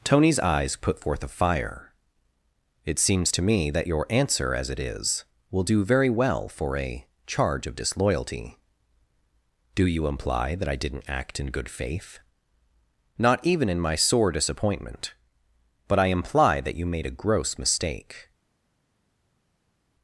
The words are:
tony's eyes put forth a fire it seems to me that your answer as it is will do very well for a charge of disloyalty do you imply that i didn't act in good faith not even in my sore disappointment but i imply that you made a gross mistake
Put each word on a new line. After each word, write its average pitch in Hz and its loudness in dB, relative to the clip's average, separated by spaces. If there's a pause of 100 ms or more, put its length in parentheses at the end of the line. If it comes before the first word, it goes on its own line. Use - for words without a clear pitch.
tony's 147 6
eyes 71 0
put - -2
forth 73 -4
a 69 -8
fire 82 -2 (920)
it 78 -2
seems 92 2
to - 0
me 92 2
that 76 -2
your 78 -2
answer 110 0
as 65 -4
it - -4
is 53 -4 (260)
will 95 0
do 104 4
very 131 4
well 107 0
for 69 -4
a 65 -6 (180)
charge 78 0
of - -8
disloyalty 65 -2 (1160)
do 98 4
you 82 2
imply 69 -2
that 90 -4
i 69 -2
didn't 65 -6
act 65 -6
in 67 -6
good 62 -6
faith - -8 (960)
not 120 4
even 160 2
in 87 0
my 80 0
sore 110 2
disappointment 78 -4 (760)
but 98 4
i 95 4
imply 92 2
that 65 -4
you 85 -4
made 82 -4
a 65 -8
gross 98 0
mistake - -4 (1800)